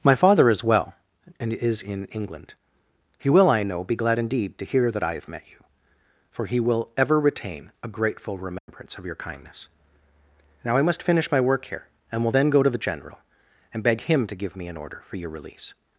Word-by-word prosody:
"My 135 Hz, -2 st, +7 dB
father 185 Hz, -4 st, +7 dB
is 110 Hz, 0 st, +1 dB
well, 115 Hz, -2 st, +2 dB, 0.4 s
and 115 Hz, -1 st, -3 dB
is 115 Hz, -2 st, -1 dB
in 100 Hz, 0 st, -7 dB
England. 105 Hz, 0 st, -10 dB, 0.6 s
He 140 Hz, -, -1 dB
will, 185 Hz, +6 st, +8 dB
I 110 Hz, -7 st, +3 dB
know, 90 Hz, -3 st, -4 dB
be 115 Hz, +6 st, -2 dB
glad 115 Hz, 0 st, +1 dB
indeed 115 Hz, -3 st, -2 dB
to 100 Hz, -, -6 dB
hear 120 Hz, +1 st, +1 dB
that 105 Hz, -, -3 dB
I -, -, -1 dB
have -, -, -11 dB
met -, -, -12 dB
you, -, -, -27 dB, 0.6 s
for -, -, -6 dB
he 125 Hz, -, -1 dB
will 115 Hz, -1 st, 0 dB
ever 150 Hz, +3 st, +4 dB
retain 145 Hz, -1 st, -2 dB
a -, -, -9 dB
grateful 110 Hz, -2 st, -4 dB
remembrance 95 Hz, 0 st, -11 dB
of -, -, -15 dB
your -, -, -7 dB
kindness. -, -, -12 dB, 0.9 s
Now 120 Hz, +1 st, +1 dB
I 140 Hz, -, +4 dB
must 170 Hz, +1 st, +1 dB
finish 170 Hz, -3 st, +2 dB
my 135 Hz, -3 st, +4 dB
work 130 Hz, +1 st, +1 dB
here, -, -, -10 dB, 0.2 s
and 115 Hz, 0 st, -2 dB
will 115 Hz, -, +1 dB
then 135 Hz, +5 st, +4 dB
go 145 Hz, -1 st, +5 dB
to 140 Hz, -, +4 dB
the 120 Hz, -, -3 dB
general, -, -, -6 dB, 0.5 s
and 110 Hz, -, -6 dB
beg 115 Hz, -1 st, +2 dB
him 150 Hz, -9 st, +1 dB
to 105 Hz, -, -9 dB
give 95 Hz, -1 st, -7 dB
me 90 Hz, -2 st, -10 dB
an 85 Hz, -2 st, -10 dB
order 75 Hz, 0 st, -12 dB
for -, -, -12 dB
your 85 Hz, -3 st, -7 dB
release." 80 Hz, -2 st, -12 dB
115 Hz, 220 wpm, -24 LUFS, 100-135 Hz, 0.9 s, will